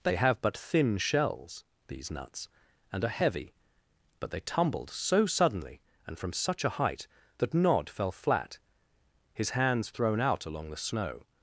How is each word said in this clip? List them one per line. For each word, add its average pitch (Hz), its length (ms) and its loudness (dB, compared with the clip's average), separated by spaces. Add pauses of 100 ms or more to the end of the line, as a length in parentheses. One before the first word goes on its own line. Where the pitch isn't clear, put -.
They 90 120 2
have 120 260 2
but 107 160 0
thin 127 400 2
shells, 104 640 -2 (240)
these 67 220 -10
nuts, - 380 -8 (440)
and 98 120 -2
are 113 60 0
heavy, 107 440 -2 (680)
but - 120 -6
they 85 80 -4
tumbled 107 500 0
so - 360 2
suddenly, 98 560 0 (260)
and 82 100 -10
from 90 160 -4
such - 300 -2
a 135 60 2
height, - 380 -2 (320)
that - 140 0
Nod 165 360 4
fell 98 220 -2
flat, - 480 -2 (760)
his - 180 -2
hands 127 380 2
thrown 110 300 2
out 123 260 0
along 78 240 -6
the 78 80 -8
snow. 90 460 -4 (200)